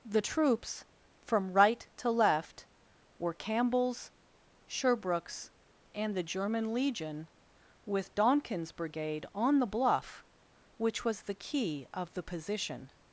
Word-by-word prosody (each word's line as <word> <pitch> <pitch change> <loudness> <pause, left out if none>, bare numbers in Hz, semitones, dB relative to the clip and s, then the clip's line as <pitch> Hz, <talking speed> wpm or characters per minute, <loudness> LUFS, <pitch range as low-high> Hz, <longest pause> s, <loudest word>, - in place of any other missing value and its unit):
The 220 -2 +2
troops, 255 0 +1 0.4
from 200 -5 0
right 205 +5 +6
to 245 - -1
left, 215 -9 +2 0.5
were 170 0 -2
Campbell's, 245 +6 0 0.5
Sherbrooke's, 190 -10 -1 0.4
and 210 -1 -2
the 180 - 0
German 210 +6 -2
Legion, 165 - -2 0.6
with 195 -2 -3
Donkin's 210 - +2
brigade 155 -2 -5
on 255 +8 +4
the 250 - +2
bluff 235 +5 0 0.5
which 225 0 0
was 225 -4 -1
the 200 - -5
key 195 - -3
of 180 -2 -6
the 180 - -6
position. 185 +5 -5
210 Hz, 120 wpm, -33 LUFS, 175-240 Hz, 0.6 s, right